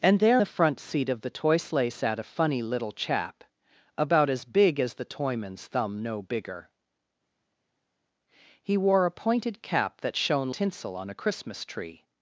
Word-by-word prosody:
And 195 +2 +7
there 230 +4 +7
the 205 - +5
front 160 -7 +2
seat 135 -4 -2
of 120 -4 -2
the 125 - -5
toy 155 +4 +3
sleigh 140 -7 0
sat 110 -1 -2
a 110 - -5
funny 150 -2 0
little 115 -1 -3
chap, - - -3 0.5
about 150 -1 +4
as 130 -2 -2
big 165 - +4
as 125 -2 -1
the - - -7
Toyman's 115 -9 -5
thumb 105 0 -2
no 110 -2 -5
bigger. 110 +1 -7 1.9
He 200 0 0
wore 195 -1 +5
a 175 - 0
pointed 230 +2 -1
cap - - -1
that - - -3
shone 140 -4 +1
tinsel 180 - -4
on 95 +2 -8
a - - -8
Christmas - - -4
tree. 80 -1 -10
135 Hz, 170 wpm, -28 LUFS, 115-180 Hz, 1.9 s, And